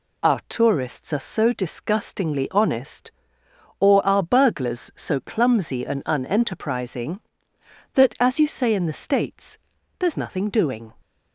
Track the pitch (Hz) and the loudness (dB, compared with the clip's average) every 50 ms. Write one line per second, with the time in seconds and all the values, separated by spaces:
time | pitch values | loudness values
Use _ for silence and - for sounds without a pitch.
0 | _ _ _ _ - 165 139 - _ _ - - 233 233 196 143 127 123 - - | _ _ _ _ 2 2 2 2 _ _ 0 2 2 4 4 2 -2 -4 -8 -10
1 | - - 156 135 - - - - 220 233 240 - 190 165 - - _ - 208 220 | -6 -4 -4 -2 -2 -2 0 2 2 2 2 0 -4 -4 -4 -6 _ -2 -2 0
2 | - - - - 180 160 147 139 135 - - 196 220 180 123 113 135 - - - | -2 -6 -4 -4 -2 -2 0 -2 -4 0 0 0 2 2 0 -2 -4 -8 -10 -12
3 | _ - _ _ _ _ _ _ _ _ _ _ _ _ _ _ 196 202 202 196 | _ -16 _ _ _ _ _ _ _ _ _ _ _ _ _ _ 4 4 4 4
4 | - 196 196 202 180 - 240 254 277 240 175 - 127 120 120 - - - _ - | 4 2 2 2 2 2 4 4 4 4 2 0 -4 -4 -2 -4 -8 -10 _ -8
5 | - - 147 135 _ - - - 233 254 247 214 175 - 135 123 120 - 143 139 | -2 -2 -2 -2 _ -6 -2 0 2 2 2 2 0 -2 -4 -4 -4 -4 -6 -4
6 | - - 160 139 127 - 180 226 233 - 185 - - 151 131 123 127 120 - 127 | -2 -2 -2 -2 -2 0 0 0 0 0 -4 -8 -6 -4 -4 -4 -4 -6 -6 -6
7 | 117 135 180 214 _ _ _ _ _ _ _ _ _ _ - - _ _ _ 269 | -6 -6 -6 -8 _ _ _ _ _ _ _ _ _ _ -20 -20 _ _ _ 4
8 | 269 254 - - 247 254 254 - 302 285 - - 262 233 214 196 180 160 147 - | 4 4 4 0 0 0 4 2 0 0 2 -2 0 2 2 2 0 0 -2 -4
9 | - - 185 - 143 - _ - - - - _ _ _ _ _ _ _ _ _ | -2 0 0 0 0 -2 _ -8 -8 -8 -8 _ _ _ _ _ _ _ _ _
10 | 359 349 - - 123 - - 185 196 214 - 233 180 139 120 110 113 110 - - | -2 -2 0 -2 -4 -4 -4 -4 -4 0 2 2 0 0 -2 -6 -10 -16 -18 -20
11 | _ _ _ _ _ _ | _ _ _ _ _ _